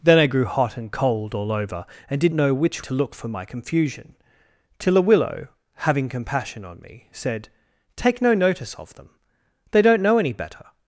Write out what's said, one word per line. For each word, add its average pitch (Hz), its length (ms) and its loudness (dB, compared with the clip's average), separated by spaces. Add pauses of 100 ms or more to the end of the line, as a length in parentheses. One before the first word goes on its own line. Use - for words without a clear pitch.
Then 165 140 8
I 156 100 6
grew 131 180 2
hot 120 320 -2
and 113 140 -10
cold 110 440 -2
all 104 160 -4
over, 101 340 -4 (240)
and 139 100 -2
did 165 140 2
know 143 180 2
which 156 320 -2
to - 120 -10
look 131 220 -2
for - 140 -10
my 95 180 -8
confusion, 147 680 -4 (640)
till 190 200 4
a 180 40 4
willow, 185 460 2 (260)
having 135 340 -2
compassion 120 560 -8
on 87 160 -18
me - 320 -20
said, 113 360 -6 (480)
'Take 240 240 0
no 240 140 4
notice 185 400 0
of - 200 -18
them! - 140 -20 (600)
They 214 100 4
don't 220 220 4
know 220 160 2
any 139 160 -2
better.' - 320 -12 (200)